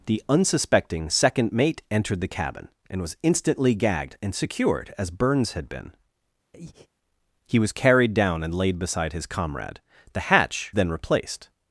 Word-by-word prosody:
The 110 Hz, -1 st, -2 dB
unsuspecting 145 Hz, -, +2 dB
second 115 Hz, -, +3 dB
mate 140 Hz, +7 st, +1 dB
entered 105 Hz, -3 st, -1 dB
the 95 Hz, -, -2 dB
cabin, -, -, -7 dB, 0.2 s
and 95 Hz, -, -6 dB
was 85 Hz, -3 st, -8 dB
instantly 155 Hz, -7 st, +2 dB
gagged 90 Hz, -, -2 dB
and 100 Hz, -2 st, -5 dB
secured -, -, -2 dB
as 95 Hz, -4 st, -5 dB
Burns 125 Hz, +3 st, 0 dB
had -, -, -9 dB
been. -, -, -13 dB, 1.5 s
He 120 Hz, -, +2 dB
was 105 Hz, -4 st, +1 dB
carried 125 Hz, -3 st, +5 dB
down 90 Hz, -7 st, +1 dB
and 80 Hz, +2 st, -5 dB
laid 95 Hz, -1 st, -1 dB
beside 85 Hz, -3 st, -3 dB
his 85 Hz, -4 st, -7 dB
comrade. 75 Hz, -6 st, -7 dB, 0.3 s
The -, -, -4 dB
hatch -, -, +3 dB
then 95 Hz, -5 st, +1 dB
replaced. 80 Hz, -, -3 dB
100 Hz, 155 wpm, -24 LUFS, 85-125 Hz, 1.5 s, carried